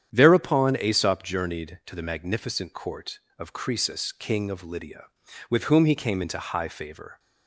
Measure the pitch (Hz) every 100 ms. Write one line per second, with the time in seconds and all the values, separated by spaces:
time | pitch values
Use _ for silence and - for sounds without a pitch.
0 | _ 110 147 175 - 143 135 131 104 107
1 | 101 92 - 92 90 85 80 85 - 85
2 | 82 82 87 110 - - 90 - 90 76
3 | - - _ _ 85 - - 117 - -
4 | - - - 107 101 92 85 85 80 -
5 | - _ _ - - 117 - 156 160 147
6 | 120 95 85 82 - 87 82 - 76 78
7 | 80 - _ _